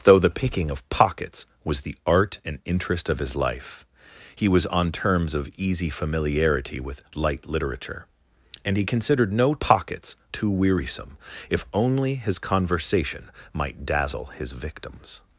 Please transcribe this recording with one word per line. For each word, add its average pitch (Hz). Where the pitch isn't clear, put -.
Though 95
the 87
picking 87
of -
pockets -
was 73
the 73
art 92
and 76
interest 87
of 71
his 67
life, 64
he 107
was 90
on 87
terms 85
of 71
easy 87
familiarity 76
with 67
light 76
literature, 78
and 98
he 104
considered 120
no 127
pockets -
too -
wearisome 92
if -
only 131
his 107
conversation 90
might 71
dazzle 71
his -
victims. -